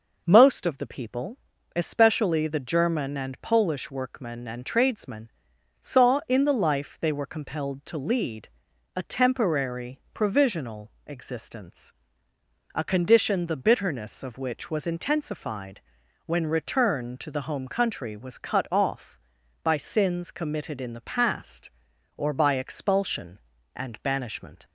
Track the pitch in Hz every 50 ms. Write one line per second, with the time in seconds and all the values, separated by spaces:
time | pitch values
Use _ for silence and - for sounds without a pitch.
0 | _ _ _ _ _ 170 175 226 262 277 - - - 180 135 - 143 - - -
1 | 113 107 - 120 135 196 254 _ _ _ _ _ _ _ _ 170 170 - - -
2 | 226 226 - - 226 180 165 156 156 156 147 143 127 - 170 170 170 170 165 156
3 | 139 135 143 143 131 131 131 _ - - 226 226 208 175 151 131 - - 135 135
4 | 131 - - - 127 117 117 120 120 120 117 123 127 - - 226 254 262 233 -
5 | - - 113 107 113 - _ _ _ _ _ _ _ _ _ _ - - - 262
6 | 247 240 262 285 - - 254 269 277 294 277 240 190 156 143 139 147 - - _
7 | - 156 147 143 143 - - 160 143 - - 156 143 139 139 139 _ - - 147
8 | 131 170 247 254 190 123 110 110 - _ _ _ _ _ _ _ _ _ _ 180
9 | - _ - - 254 254 254 - 233 180 156 143 135 127 123 123 123 123 131 _
10 | _ _ _ - 214 202 196 285 285 247 202 170 131 117 110 107 107 - _ _
11 | _ - 147 120 - - 127 113 - - - 110 98 85 _ - - - _ _
12 | _ _ _ _ _ _ _ _ _ _ _ _ _ _ _ 151 156 - 190 180
13 | 175 160 226 214 - - 202 180 175 156 165 135 - 214 240 - 190 185 147 120
14 | 107 107 - - - 131 113 - 131 127 113 - - - 160 156 - 175 165 170
15 | - - 302 311 - - 151 - - 127 110 101 98 98 95 - _ _ _ _
16 | _ _ _ _ _ - 165 175 160 156 156 160 - - - 269 247 214 160 127
17 | 120 120 123 - - 156 135 147 127 139 151 135 131 127 - - 240 233 - -
18 | 135 110 107 104 120 131 - - - - - 196 - - 175 202 202 139 - -
19 | - - - _ _ _ _ _ _ _ _ _ _ 160 160 143 - - - 220
20 | 202 185 175 175 175 - _ - 170 151 151 151 147 - 143 123 131 120 117 117
21 | _ - - 240 240 214 - - - - - - - - _ _ _ _ _ _
22 | _ _ _ - 135 151 139 135 151 143 139 131 131 - - - - - 190 196
23 | 196 - - - 90 87 92 - _ _ _ _ _ _ _ - 131 123 110 -
24 | _ 139 135 135 127 110 - - - 78 76 _ - _